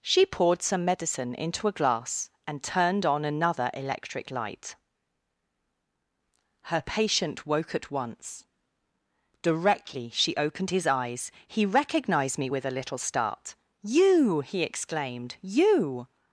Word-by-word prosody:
She 375 0 +6
poured 175 - +2
some 185 -2 0
medicine 165 -9 -1
into 170 - -3
a - - +2
glass, 120 - 0 0.2
and 145 -2 -8
turned 180 +1 +2
on 145 0 +2
another 150 -3 0
electric 135 0 -7
light. - - -7 1.9
Her 165 -1 -1
patient 190 -5 0
woke 155 +2 -1
at - - -5
once. 130 -5 -7 1.0
Directly 160 -7 +1
she 115 - +2
opened 150 +6 -2
his 185 -1 0
eyes, 125 -4 -1 0.2
he 215 -1 +1
recognized 260 - +2
me 135 -3 -2
with 135 0 -3
a 135 - -2
little 130 0 -6
start. 390 - -3 0.3
"You!" 280 - +5
he 170 +5 -4
exclaimed. 125 -7 -5
"You!" 200 - +3
160 Hz, 125 wpm, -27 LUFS, 135-200 Hz, 1.9 s, She